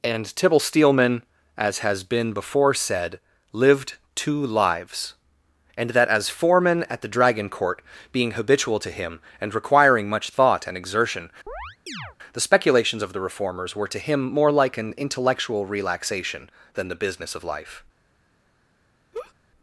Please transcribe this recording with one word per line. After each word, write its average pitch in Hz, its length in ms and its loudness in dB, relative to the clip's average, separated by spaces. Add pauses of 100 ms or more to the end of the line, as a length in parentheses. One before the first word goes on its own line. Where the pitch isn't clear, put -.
And 113 220 -2 (100)
Tibble 175 240 4
Steelman, 131 640 4 (340)
as 104 220 -2
has 101 240 -2
been 113 300 -2
before 139 400 2
said, 90 460 -4 (340)
lived 131 420 4 (200)
two 147 300 -2
lives, 92 680 -2 (640)
and 120 140 -4
that 120 160 4
as 107 220 0
foreman 175 560 2
at - 160 -10
the - 60 -10
Dragon 110 420 2
court, 90 340 -4 (280)
being 120 200 0
habitual 113 480 0
to - 100 -8
him, 85 300 -8 (200)
and 104 140 -6
requiring 123 560 4
much 107 200 -4
thought 127 360 2
and 90 100 -10
exertion, 92 540 -4 (1040)
the 120 80 -6
speculations 123 640 2
of 92 120 -6
the 98 80 -6
reformers 90 540 -6
were 104 120 -4
to - 120 -10
him 143 240 -2
more 143 280 2
like 139 260 2
an 110 200 -8
intellectual 127 680 -2
relaxation 92 840 -6 (260)
than 92 140 -6
the 87 60 -6
business 87 400 -6
of - 80 -12
life. 78 400 -10 (1800)